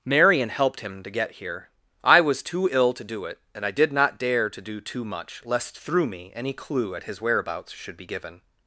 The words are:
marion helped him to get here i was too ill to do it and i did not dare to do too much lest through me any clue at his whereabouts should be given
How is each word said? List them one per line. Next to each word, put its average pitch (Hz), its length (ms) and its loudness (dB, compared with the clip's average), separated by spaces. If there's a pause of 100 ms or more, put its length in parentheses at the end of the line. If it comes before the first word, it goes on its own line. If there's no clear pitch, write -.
marion 143 460 4
helped 135 300 0
him 98 240 -10
to 98 80 -12
get 110 220 -2
here 90 360 -10 (340)
i 160 180 10
was 147 200 2
too 185 300 -2
ill 127 220 4
to 123 100 -10
do 104 220 -8
it 82 140 -10 (140)
and 101 120 -8
i 101 60 0
did 143 220 2
not 143 240 2
dare 123 320 2
to 107 120 -10
do 104 200 -8
too 120 240 -8
much 92 400 -10
lest 120 320 -2
through 165 300 0
me 90 280 -8
any 131 200 -6
clue 113 420 -2
at 85 80 -10
his 98 160 -8
whereabouts 104 540 -2
should 85 240 -14
be 90 80 -14
given 87 380 -10 (240)